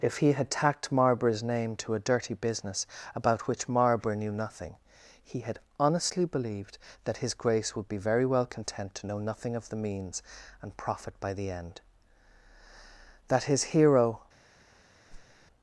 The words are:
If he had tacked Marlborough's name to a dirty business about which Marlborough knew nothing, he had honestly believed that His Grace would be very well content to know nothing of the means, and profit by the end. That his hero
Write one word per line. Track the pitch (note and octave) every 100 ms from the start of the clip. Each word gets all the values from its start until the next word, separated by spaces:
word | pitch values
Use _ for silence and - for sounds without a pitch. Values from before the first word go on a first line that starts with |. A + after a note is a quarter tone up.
If | - -
he | D3
had | C#3 C3
tacked | - D3 - -
Marlborough's | C3+ B2+ A#2+ B2 A2
name | A#2 A#2+ A2+
to | A2 -
a | A2
dirty | G#2 B2 -
business | A2 A#2 A2 G2+ F#2+ - - -
about | A#2 A#2+ A2+ -
which | B2 -
Marlborough | B2 B2 A#2 A2+ G#2
knew | G#2+
nothing, | G#2 A2 - D#2+ - _ _ - -
he | - C3
had | A2+ G#2+ _ -
honestly | D3 E3+ - -
believed | F3 C#3+ A#2 G2+ G2 - - -
that | - A2
His | A#2+
Grace | - A#2+ A2 -
would | A#2 G2
be | G#2
very | G#2 A#2
well | C3 B2+ B2
content | - G#2+ - G2
to | - G2+
know | G#2
nothing | G#2 A2 B2
of | A#2 -
the |
means, | A2 G#2+ G2 F#2 - - - - -
and | G#2
profit | - - G#2 - -
by | G2
the | G2 G2
end. | F2 E2+ - _ _ _ _ _ _ _ - - - - - - - _
That | B2+
his | - C3+ - D#3+
hero | D3+ C3 A#2 A2+ - _ _ _ _ _ _ _ _ - - _ _ _